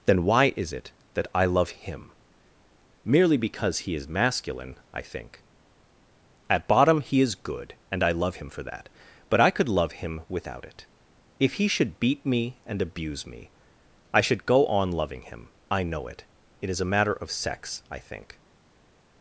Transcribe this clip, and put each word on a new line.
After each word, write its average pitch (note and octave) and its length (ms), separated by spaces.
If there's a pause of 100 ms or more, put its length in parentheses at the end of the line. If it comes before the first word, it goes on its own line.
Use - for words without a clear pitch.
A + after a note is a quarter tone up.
Then F#2 180
why A#2 320
is D#2+ 180
it - 180 (220)
that - 200
I F#2 120
love F2+ 240
him? D2+ 420 (920)
Merely D#3 320
because G#2+ 420
he F2 160
is C#2 120
masculine, D2 720 (140)
I - 80
think. - 420 (1040)
At F#2 180
bottom C#3+ 340
he C3+ 200
is A#2+ 140
good, C2 400 (160)
and F#2 120
I E2+ 80
love F2 260
him C#2+ 120
for C#2+ 140
that, - 260 (400)
but A2+ 100
I E3+ 120
could E3+ 180
love F2 240
him E2 340
without D2 380
it. - 200 (540)
If C3+ 140
he G3+ 140
should A2+ 320
beat C3+ 260
me A#2+ 400
and G#2+ 160
abuse D#2+ 440
me, A#1 260 (640)
I G#2+ 80
should G#2+ 240
go C3 220
on G2 240
loving D2 320
him. A#1 260 (200)
I G2 140
know D#2 240
it. - 180 (360)
It G2 80
is F#2 120
a F#2 120
matter G#2 200
of - 180
sex, - 600
I B1+ 80
think. - 400 (840)